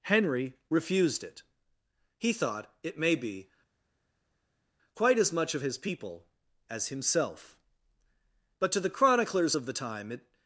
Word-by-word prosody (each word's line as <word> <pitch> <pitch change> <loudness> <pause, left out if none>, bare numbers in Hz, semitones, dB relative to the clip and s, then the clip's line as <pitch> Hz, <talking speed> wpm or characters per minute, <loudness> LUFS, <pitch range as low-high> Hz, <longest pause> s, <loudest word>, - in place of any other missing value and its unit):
Henry 135 - +2
refused 170 - +2
it. 445 - -15 0.7
He 235 0 +1
thought, 105 - -4
it 165 -1 -8
may 165 +1 +4
be, 100 -8 -9 1.5
quite 245 +1 +4
as 200 -5 +4
much 165 -1 -1
of 145 - -4
his 135 -3 -3
people 125 - -8 0.4
as - - -3
himself. 135 -1 -1 1.0
But 190 -1 +1
to 200 - +4
the 190 -1 -1
chroniclers 220 - +4
of 145 -6 -2
the 130 - -6
time 110 -5 -7
it 120 0 -13
160 Hz, 140 wpm, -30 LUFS, 125-195 Hz, 1.5 s, may